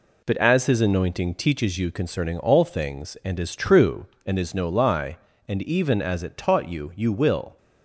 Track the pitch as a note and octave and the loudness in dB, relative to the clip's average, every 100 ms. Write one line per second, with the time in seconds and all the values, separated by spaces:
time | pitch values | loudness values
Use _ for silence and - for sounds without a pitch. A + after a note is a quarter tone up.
0 | _ _ - A2 A2+ B2+ C3+ A#2 A2 F#2+ | _ _ -4 2 4 4 4 2 4 4
1 | F#2 E2+ F2+ E2+ D3+ C#3 G#2+ F2+ F2 - | 2 0 -4 0 -2 0 -2 -2 -4 -4
2 | F2 - E2 E2+ G#2 D3 E3 - C#2+ C#2 | -6 -4 -4 -4 2 2 2 -4 -6 -8
3 | D#2 - F#2+ F2 E2+ - - F#3+ F#2+ G1+ | -12 -10 -6 -4 -6 -6 4 6 6 0
4 | - _ - F#2+ E2+ F#2+ E2+ F#2+ B2+ E2 | -14 _ -4 -2 -2 -4 -2 0 0 0
5 | C#2 D#2 _ _ - G2 G2 F3 D#3 G#2 | -4 -10 _ _ -8 -6 -2 -2 0 0
6 | E2 F2 E2 - - F#3+ E2+ E2 D2 F2+ | 0 -4 -6 -6 0 0 -2 -8 -8 -4
7 | A2+ G2+ D3 D#2+ - _ _ _ | -2 0 0 0 -6 _ _ _